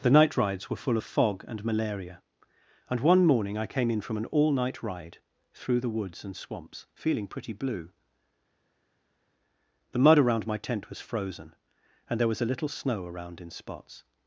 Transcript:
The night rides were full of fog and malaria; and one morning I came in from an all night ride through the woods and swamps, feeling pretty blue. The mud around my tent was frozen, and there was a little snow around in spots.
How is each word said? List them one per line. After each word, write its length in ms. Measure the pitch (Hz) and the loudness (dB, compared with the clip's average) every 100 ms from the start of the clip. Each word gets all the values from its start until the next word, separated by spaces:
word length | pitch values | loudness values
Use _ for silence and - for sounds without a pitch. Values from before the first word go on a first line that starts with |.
The 80 | 127 | 6
night 260 | 147 156 | 6 6
rides 320 | - 104 95 - | 4 0 -2 -6
were 140 | - | -6
full 160 | - 113 | 0 -2
of 80 | |
fog 400 | - - 117 95 - | 0 2 2 0 -8
and 160 | 110 | -6
malaria; 600 | 110 110 110 101 87 87 _ _ _ _ _ _ _ | -2 -2 -2 -4 -8 -14 _ _ _ _ _ _ _
and 120 | 123 | 0
one 240 | 143 185 175 | 4 6 6
morning 320 | 123 101 104 | 4 0 -4
I 80 | 110 | -2
came 240 | 135 120 | 0 0
in 100 | 110 | 0
from 160 | - 107 | -2 -4
an 80 | 110 | 0
all 280 | 151 151 | 2 2
night 280 | 135 127 127 | 2 -2 -4
ride 360 | 110 90 82 - _ _ _ | -6 -6 -10 -18 _ _ _
through 300 | - - 123 | -10 0 0
the 80 | 120 | 0
woods 340 | 110 98 - | -2 -4 -6
and 100 | 101 | -10
swamps, 520 | 92 - 101 80 - - | -10 -10 -10 -10 -18 -20
feeling 340 | _ 156 135 101 | _ -2 -2 -4
pretty 240 | 135 - | -8 -10
blue. 380 | 104 135 101 82 _ _ _ _ _ _ _ _ _ _ _ _ _ _ _ _ _ _ _ _ | -6 -4 -4 -8 _ _ _ _ _ _ _ _ _ _ _ _ _ _ _ _ _ _ _ _
The 80 | 123 | 4
mud 180 | 143 151 | 8 8
around 300 | 123 113 110 | 6 2 0
my 100 | 107 | -4
tent 320 | - 113 - | -2 -4 -6
was 140 | - | -16
frozen, 520 | - 110 98 90 80 _ _ _ _ _ _ | -6 -4 -4 -6 -14 _ _ _ _ _ _
and 80 | 113 | 0
there 100 | 117 | 0
was 120 | 110 | 2
a 60 | 117 | -2
little 240 | 127 147 | -2 -4
snow 360 | - 135 107 87 | -4 -4 -2 -4
around 360 | 87 87 87 | -8 -10 -10
in 80 | 107 | -12
spots. 540 | - - 85 - - _ _ | -12 -12 -12 -14 -20 _ _